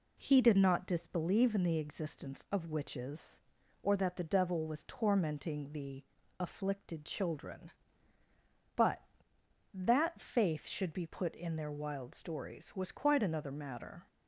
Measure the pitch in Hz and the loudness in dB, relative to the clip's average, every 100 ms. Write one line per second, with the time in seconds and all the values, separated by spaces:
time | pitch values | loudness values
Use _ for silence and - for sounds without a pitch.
0 | _ _ - 262 226 196 190 175 - 170 | _ _ 4 6 8 8 6 4 0 -4
1 | - 170 165 208 247 208 175 160 151 - | -2 -2 2 4 4 4 2 2 -2 -6
2 | 151 - 139 135 - 156 165 151 - 135 | -8 -6 -10 -10 -6 -4 -2 -4 -4 -6
3 | 127 151 - - _ _ _ _ - 196 | -6 -8 -12 -20 _ _ _ _ 0 2
4 | 190 - 165 190 175 175 160 156 - - | 2 0 2 2 4 0 -2 -6 -8 -2
5 | 214 202 165 151 170 147 143 151 139 135 | 2 4 2 -2 -4 -4 -4 -6 -6 -10
6 | _ _ _ _ 180 - 196 196 - 160 | _ _ _ _ -6 -2 -2 -2 -6 -8
7 | 147 - 180 156 90 151 175 _ _ _ | -8 -2 -2 -2 -8 -12 -16 _ _ _
8 | _ _ _ _ _ _ _ - 208 - | _ _ _ _ _ _ _ 2 2 2
9 | _ _ _ _ _ _ _ 190 185 254 | _ _ _ _ _ _ _ -4 2 4
10 | - - - 240 196 156 - - 180 180 | 2 -4 -2 2 2 0 -6 -4 -2 -2
11 | 165 - 180 - 170 156 151 147 147 143 | -6 -4 -4 -2 -4 -4 -4 -4 -4 -4
12 | 127 - - 156 90 - - - 185 - | -8 -10 -6 -6 -6 -10 -10 -6 -6 0
13 | 294 294 190 156 147 143 143 120 - 175 | 2 4 4 0 -4 -6 -6 -8 -8 -12
14 | - _ | -18 _